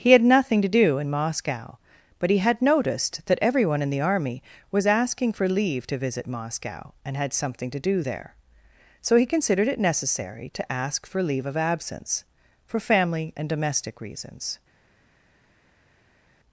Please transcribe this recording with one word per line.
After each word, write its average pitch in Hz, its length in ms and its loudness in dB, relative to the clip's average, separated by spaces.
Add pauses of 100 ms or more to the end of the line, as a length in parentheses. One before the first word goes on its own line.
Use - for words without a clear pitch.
He 247 120 6
had 240 100 8
nothing 240 400 4
to 196 40 0
do 185 300 4
in 143 140 -2
Moscow, 147 640 -4 (400)
but 175 140 0
he 202 80 4
had 226 200 2
noticed 254 680 0
that 185 120 2
everyone 190 440 2
in 139 80 0
the 139 100 0
army 156 400 -2 (300)
was 196 160 2
asking 226 460 2
for 190 140 0
leave 185 380 -2
to 143 120 -4
visit 123 280 -4
Moscow 113 680 -8 (120)
and 135 100 -6
had 139 180 -4
something 131 360 -4
to 139 100 -8
do 185 220 0
there. 127 340 -6 (680)
So - 160 4
he 240 80 6
considered 220 420 0
it 285 120 -2
necessary 131 720 -2
to - 200 -6
ask 131 320 -4
for - 160 -4
leave 139 240 -2
of 139 120 -4
absence - 680 -2 (420)
for - 140 -4
family 170 560 0
and 156 140 -6
domestic 151 500 -4
reasons. - 600 -12 (1900)